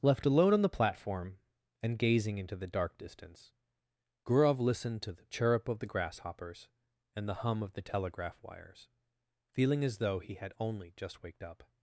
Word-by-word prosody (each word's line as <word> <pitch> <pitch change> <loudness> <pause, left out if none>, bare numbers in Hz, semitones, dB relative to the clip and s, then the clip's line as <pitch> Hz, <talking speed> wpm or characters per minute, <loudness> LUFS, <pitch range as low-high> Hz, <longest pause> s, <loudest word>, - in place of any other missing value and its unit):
Left 140 0 +5
alone 165 +8 +7
on 210 -1 +6
the 195 - +5
platform, 95 - -2 0.5
and 115 0 -2
gazing 110 -3 +3
into 95 +2 -8
the 95 0 -8
dark 90 - -3
distance, - - -17 0.7
Gurov 145 +3 +6
listened 120 -3 -1
to 105 - -5
the 90 -1 -20
chirrup 115 -1 +2
of 120 -3 -2
the - - -7
grasshoppers 85 0 -7 0.5
and 105 0 -5
the 100 - -5
hum 115 -2 0
of 100 -2 -7
the 100 - -9
telegraph 90 -3 -5
wires, - - -17 0.6
feeling 140 +2 +3
as 130 -6 -1
though 100 -4 0
he 95 +3 -10
had 95 -1 -11
only 105 -6 -6
just - - -11
waked - - -14
up. 85 +6 -15
110 Hz, 180 wpm, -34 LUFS, 95-120 Hz, 0.7 s, alone